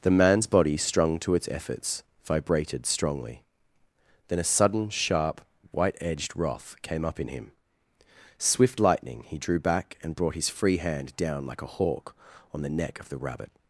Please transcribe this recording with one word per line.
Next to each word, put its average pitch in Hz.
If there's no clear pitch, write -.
The 92
man's 95
body, 76
strung 80
to 90
its 85
efforts, -
vibrated 76
strongly. 69
Then 87
a 85
sudden 107
sharp, 78
white 90
edged 82
wrath 78
came 80
up 82
in 71
him. 58
Swift -
lightning 71
he -
drew 87
back 85
and 80
brought 82
his 82
free 95
hand 76
down 71
like 62
a -
hawk -
on 76
the 71
neck 82
of -
the 69
rabbit. 64